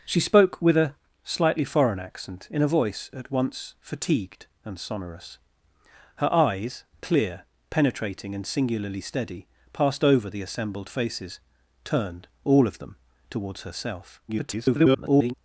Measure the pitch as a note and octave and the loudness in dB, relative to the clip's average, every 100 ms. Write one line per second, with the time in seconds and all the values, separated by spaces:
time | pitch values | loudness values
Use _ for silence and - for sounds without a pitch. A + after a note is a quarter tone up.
0 | - E3+ - G#3 F#3+ - E3+ D#3+ C3+ - | -2 -2 6 6 6 4 4 4 2 -2
1 | _ _ - - D#3+ D#3+ C#3 - B2+ F#2+ | _ _ -12 0 2 2 0 2 2 2
2 | F#2 - - F#2 - D#3 D3 D#3+ A2 - | -8 -12 -12 -12 -6 0 2 2 0 -4
3 | - C3 B2 C3+ C3 - - _ - C3+ | -12 -14 -4 -2 -2 -4 -16 _ -12 -8
4 | - C#3 F#2 - - _ A2 F#2 - G#2+ | 0 -2 -2 -14 -20 _ -12 -12 -8 -8
5 | F2+ E2 - - _ _ _ _ _ - | -8 -12 -18 -20 _ _ _ _ _ -20
6 | _ - D3 E3+ C3+ F#2+ A2+ - _ _ | _ -4 0 2 2 0 -8 -10 _ _
7 | - E3 G2+ E2+ _ _ _ D#3+ C#3 - | 0 0 0 -6 _ _ _ 0 0 0
8 | G#2+ F#2+ G2+ G2+ G2 - B2+ A2+ G2+ G2 | -8 -6 -8 -8 -4 -2 0 -2 -4 -6
9 | - C#3 A#2 F#2 - _ _ - C#3 C3+ | -6 -6 -6 -10 -14 _ _ 0 0 4
10 | D3 C3+ G#2 G2+ F#2+ - G#2+ G2 G2 - | 4 4 2 -8 -8 -6 -6 -6 -8 -4
11 | A#2 - F2+ - _ _ _ _ - C#3+ | -4 -6 -12 -14 _ _ _ _ -2 -2
12 | G2 F2 - _ C#3 C#3 A2 - C2+ - | -2 -8 -16 _ 4 4 4 -2 -16 -16
13 | _ _ _ A#2 G2 F#2+ - - B2 F2+ | _ _ _ -6 -6 -8 -10 -8 -8 -8
14 | - - - A2 - G#2 C3 B2+ E3 D#3+ | -12 -20 -6 -6 -4 -2 0 4 4 4
15 | - C#3+ A#2+ B2 | 4 4 4 -2